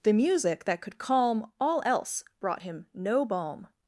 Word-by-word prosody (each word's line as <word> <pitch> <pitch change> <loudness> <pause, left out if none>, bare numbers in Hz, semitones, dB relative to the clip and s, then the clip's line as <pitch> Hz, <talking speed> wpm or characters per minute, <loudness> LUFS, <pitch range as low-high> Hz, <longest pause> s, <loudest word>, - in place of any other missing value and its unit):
The 215 - +6
music 245 - +3
that 180 -3 0
could 205 - -12
calm 240 -4 +2
All 300 +4 +2
else - - +1 0.2
brought 185 -3 -3
him 175 -1 -11
no 220 +9 +1
balm. 175 - -5
210 Hz, 170 wpm, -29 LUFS, 180-260 Hz, 0.2 s, The